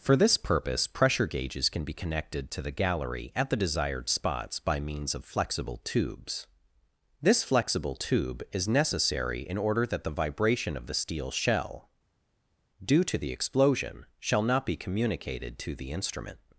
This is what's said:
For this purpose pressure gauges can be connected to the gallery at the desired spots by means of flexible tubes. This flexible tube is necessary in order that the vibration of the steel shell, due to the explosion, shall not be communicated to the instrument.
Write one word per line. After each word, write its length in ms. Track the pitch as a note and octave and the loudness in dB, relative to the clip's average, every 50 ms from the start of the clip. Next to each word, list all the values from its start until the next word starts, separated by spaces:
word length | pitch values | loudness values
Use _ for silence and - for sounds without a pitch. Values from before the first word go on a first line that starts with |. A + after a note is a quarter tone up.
For 140 | - - C#3 | 6 6 6
this 200 | C3+ G3 A#3 - | 6 8 4 4
purpose 520 | - - - F2+ D2 - C#2+ B1+ A#1+ - | 2 2 2 2 2 2 0 0 0 -2
pressure 400 | - _ - C3 C3 - - A2+ | -4 _ 4 4 4 6 2 0
gauges 420 | D#2+ - C2+ C2 C2 - C#2 C2 - | 0 0 -4 -4 -4 -4 -2 -2 0
can 140 | - F2 D2 | 0 -2 -4
be 100 | C#2+ D#2+ | -4 -6
connected 560 | - - E2 D#2+ D#2 - - - C#2+ C2+ - | -6 -4 -2 -2 -2 -4 -4 -6 -6 -6 -6
to 120 | - - C2+ | -8 -6 -6
the 140 | D2 C#2+ | -6 -2
gallery 540 | - F#2+ F#2 F2+ D#2+ C#2 B1 B1 B1 A#1 B1 _ | 0 0 2 2 0 -2 -2 -4 -4 -6 -4 _
at 160 | - C#3 - | -2 0 0
the 40 | C3+ | 2
desired 540 | A2+ G2 E2 D2 D#2+ D2 C#2+ C2+ B1+ B1 - | 0 2 0 2 0 0 0 -2 -4 -2 -2
spots 500 | - - - F2+ C#2+ B1 G#1+ - - - | -4 0 0 -2 -2 -2 -4 -6 -10 -4
by 200 | _ - D2+ C#2+ | _ 0 0 0
means 340 | D2 D2 D2+ D2 D2 C#2+ - | 0 -2 -4 -4 -4 -4 -4
of 100 | C2+ - | -6 -6
flexible 540 | - - G#2+ F#2 - - - C3 - - - _ | -4 -2 -2 0 0 -2 -4 -4 -4 -6 -8 _
tubes. 640 | - - B2 E2+ B1+ - A#1+ - - - - - _ _ _ _ _ _ _ _ _ _ _ _ _ _ _ | -2 0 0 0 0 -4 -8 -10 -10 -10 -10 -10 _ _ _ _ _ _ _ _ _ _ _ _ _ _ _
This 220 | C3+ F3 A#3+ - - | 4 4 4 4 4
flexible 520 | - C3+ B2 A#2 - - F2 C#2 C#2+ C2+ | 4 4 4 4 2 -2 -2 -2 -2 -4
tube 480 | - - - C3+ G#2 C#2 B1+ B1+ B1+ - - - | -4 0 2 2 2 2 0 -4 -8 -10 -6 -4
is 120 | F#2+ F#2 | -2 0
necessary 760 | G2+ A#2 C#3 D#3+ - - D#2 - - D#2+ C2+ B1 B1 A#1+ B1 | 2 2 2 2 2 0 0 0 0 0 -2 -2 -2 -4 -4
in 160 | C2 - F2+ G#2 | -4 -4 -4 -2
order 280 | G2+ G#2+ G#2+ A2+ A#2+ | 0 0 2 0 0
that 180 | - G2 E2+ - | 0 -2 -4 -2
the 140 | E2 D2 F2 | -4 -2 0
vibration 600 | D#2+ D2+ D2 - G#2+ A2 A#2+ - - - D2+ C2 | -2 -2 0 2 2 2 2 2 -2 -4 -6 -6
of 80 | A#1 | -6
the 80 | B1 C2 | -6 -4
steel 360 | - - - E2+ D2+ C2 C2 | -4 -4 -4 -4 -4 -4 -4
shell, 580 | - - - B2 A2 F#2 - - - - - _ _ _ _ _ _ _ _ _ _ _ _ _ _ _ _ _ _ _ F#2 | -4 0 2 2 2 2 0 -4 -10 -14 -16 _ _ _ _ _ _ _ _ _ _ _ _ _ _ _ _ _ _ _ 0
due 180 | - C#3 E3 | 4 4 4
to 160 | F#3 - - E2 | 4 2 0 -2
the 140 | D2+ C#2 | -2 -4
explosion, 760 | B1+ - - - - B2+ C3+ C#3+ C3+ - C2 A1+ G#1+ A1 - _ _ _ | -4 -4 -6 -2 4 4 6 6 4 2 -2 -6 -10 -14 -18 _ _ _
shall 220 | - - B2 G#2+ | -2 2 2 2
not 220 | G#2+ A#2 B2+ C3 - | 4 4 2 2 0
be 120 | - E2+ | -2 -4
communicated 840 | - - - F#2 G#2+ A#2+ A2+ F2 C#2+ - - C2 A#1+ B1+ A#1+ B1 - | -4 -2 -2 0 0 0 0 0 -2 -4 -6 -6 -6 -6 -8 -10 -8
to 160 | - - C#2+ | -6 -6 -6
the 160 | B1+ C2 C2 | -6 -6 -6
instrument. 500 | C#2+ F2+ - - - - A1 G2+ - - _ _ _ | -4 -4 -4 -4 -6 -8 -10 -10 -14 -16 _ _ _